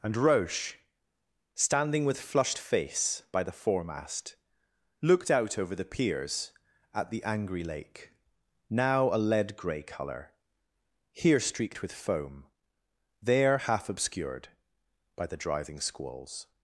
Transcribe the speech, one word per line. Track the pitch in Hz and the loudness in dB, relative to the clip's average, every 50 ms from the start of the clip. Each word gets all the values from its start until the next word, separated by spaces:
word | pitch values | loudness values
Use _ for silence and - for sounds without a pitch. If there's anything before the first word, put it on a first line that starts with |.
| - | -2
And | 110 107 | -2 0
Roche, | 113 135 156 147 120 90 82 - - - - - - _ _ _ _ _ _ _ _ _ _ _ _ _ _ _ | 4 6 6 6 6 4 0 -4 -6 -6 -8 -10 -14 _ _ _ _ _ _ _ _ _ _ _ _ _ _ _
standing | - - - 147 143 147 151 147 151 147 | -2 0 2 4 2 2 2 2 2 2
with | 139 131 - | 2 0 0
flushed | - - - 143 127 - - | -6 2 2 4 4 4 -2
face | - - - 123 98 73 69 - - - - - - - _ | -6 -2 2 2 2 2 0 -2 -2 -2 -2 -2 -4 -8 _
by | - 92 90 | -2 -2 -2
the | 90 | -2
foremast, | - - - 113 98 92 82 82 76 73 76 - - - - - - _ _ _ _ _ _ _ _ _ _ _ _ _ | -8 -2 0 2 2 2 0 -4 -8 -10 -10 -8 -10 -10 -10 -12 -20 _ _ _ _ _ _ _ _ _ _ _ _ _
looked | - 160 185 180 - - | 4 4 4 4 4 2
out | 151 127 113 104 - - | 4 4 2 0 -2 -4
over | 95 87 95 | -2 -2 -4
the | 87 92 | -6 -6
piers | - - - 131 104 78 67 69 71 - - - - _ _ _ _ _ _ _ _ - | -6 -2 0 0 0 0 -2 -4 -6 -6 -8 -8 -10 _ _ _ _ _ _ _ _ -4
at | 107 - - | -4 -4 -4
the | 113 113 - | -6 -4 -2
angry | 110 107 104 104 92 92 87 85 | -2 -2 -2 -4 -4 -4 -6 -4
lake, | 82 78 71 - _ _ - - - _ _ _ _ _ _ _ _ _ _ _ _ | -6 -8 -8 -10 _ _ -20 -20 -20 _ _ _ _ _ _ _ _ _ _ _ _
now | 110 120 127 135 135 135 131 127 92 | -2 0 2 4 4 4 4 4 2
a | 110 | 2
lead | 107 107 110 107 104 101 107 | 2 4 4 2 2 0 -4
gray | - - 87 78 76 73 | -6 -4 -4 -4 -4 -8
color, | - - - 71 69 64 64 - - _ _ _ _ _ _ _ _ _ _ _ _ _ _ _ _ | -12 -10 -8 -8 -8 -8 -10 -12 -16 _ _ _ _ _ _ _ _ _ _ _ _ _ _ _ _
here | _ - - 170 151 123 | _ 2 6 6 6 6
streaked | - - - - 117 101 - - - | 4 0 -2 -2 -4 -4 -4 -8 -8
with | 92 | -8
foam, | - - - - 95 78 73 69 69 69 69 _ _ _ _ _ _ _ _ _ _ _ _ _ _ _ | -10 -6 -2 0 0 0 -2 -6 -12 -16 -18 _ _ _ _ _ _ _ _ _ _ _ _ _ _ _
there | - 120 123 135 135 135 139 131 | 2 4 4 6 6 4 4 2
half | - - 113 101 - - | 2 0 0 0 0 -6
obscured | 98 - - - - 92 78 67 64 64 - - _ _ _ _ _ _ _ _ _ _ _ _ _ | -4 -4 -4 -4 -4 -4 -6 -6 -6 -10 -12 -18 _ _ _ _ _ _ _ _ _ _ _ _ _
by | - 90 | -6 -6
the | 85 87 | -6 -6
driving | 76 - 82 76 73 76 78 73 73 | -6 -4 -2 -2 -2 -2 -6 -8 -6
squalls. | - - - - 69 64 62 65 65 - - - - _ _ _ | -6 -8 -6 -8 -12 -10 -10 -12 -14 -14 -14 -16 -16 _ _ _